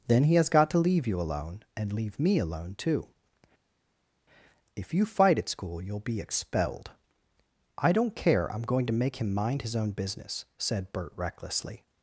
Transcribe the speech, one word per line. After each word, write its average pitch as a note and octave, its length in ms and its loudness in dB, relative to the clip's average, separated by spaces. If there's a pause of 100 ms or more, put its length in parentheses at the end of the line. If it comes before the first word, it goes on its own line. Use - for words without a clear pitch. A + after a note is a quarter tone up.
"Then A#2+ 160 6
he D#3+ 120 6
has E3 140 4
got D3+ 220 6
to F3 80 4
leave E3+ 280 2
you F#2 120 0
alone D#2+ 440 -4 (140)
and G#2 160 -2
leave G#2+ 260 -4
me F3 200 2
alone, E2 360 -4
too." D#3 340 -2 (1600)
"If - 200 -8
you G3 100 2
fight F#3+ 340 4
at - 120 -6
school, E2+ 320 -8
you'll G2+ 180 -6
be A2 180 -4
expelled." - 760 -4 (840)
"I D#3 160 2
don't A3 240 0
care, G#2 340 2
I'm A2+ 120 -6
going B2 240 0
to A#2+ 60 0
make B2 240 0
him G2+ 200 -2
mind A#2 280 -2
his A2 120 -6
own G#2+ 160 0
business," - 540 -8 (140)
said F#2+ 340 -4
Bert F2 240 -6
recklessly. - 680 -8 (180)